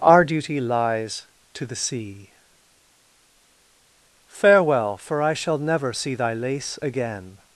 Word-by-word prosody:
"Our 170 +2 +9
duty 155 -2 -3
lies 115 -4 -2 0.3
to - - -9
the - - -10
sea. 100 -5 -6 2.0
Farewell, 150 - +5
for 150 - -4
I 155 +1 +1
shall 155 -3 -2
never 150 -4 -1
see 135 +4 -4
thy 120 -2 -2
lace 130 +4 -5
again." 115 -9 -6
130 Hz, 120 wpm, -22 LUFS, 115-155 Hz, 2.0 s, Our